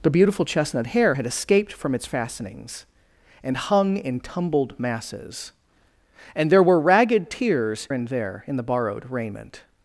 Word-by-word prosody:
The 160 - +4
beautiful 185 +2 +4
chestnut 150 -8 -2
hair 230 - +3
had 135 -2 -5
escaped 200 +11 +1
from 145 -5 -4
its 120 - -4
fastenings, 125 -4 -8 0.6
and 130 0 -4
hung 195 +2 +2
in 125 -7 -6
tumbled 150 - -3
masses, 115 -3 -7 0.8
and 155 0 0
there 190 0 +8
were 180 -2 +6
ragged 195 +2 +4
tears 115 - -2
and 120 -3 -4
there 105 -9 -6
in 140 - -4
the 125 - -4
borrowed 120 -4 -3
raiment. 115 -5 -9
140 Hz, 150 wpm, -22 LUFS, 120-190 Hz, 0.8 s, there